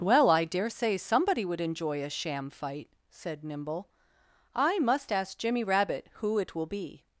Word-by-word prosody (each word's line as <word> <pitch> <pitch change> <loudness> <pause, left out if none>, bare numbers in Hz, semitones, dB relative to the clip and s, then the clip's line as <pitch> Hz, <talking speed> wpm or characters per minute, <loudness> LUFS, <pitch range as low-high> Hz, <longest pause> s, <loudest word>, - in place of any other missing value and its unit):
"Well, 250 - +8
I 165 0 +6
dare 185 +7 -1
say 225 -4 0
somebody 245 - +2
would 175 -1 -3
enjoy 165 -3 -2
a 140 - -5
sham 145 -2 -4
fight," 145 0 -8 0.2
said 155 -4 -8
Nimble. 155 +4 -6 0.7
"I 390 - +3
must 265 -3 +2
ask 190 -1 -1
Jimmy 235 +1 0
Rabbit 195 -1 +1
who 215 0 0
it 190 - -4
will 160 -1 -2
be." 200 +3 -8
185 Hz, 175 wpm, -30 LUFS, 155-220 Hz, 0.7 s, Well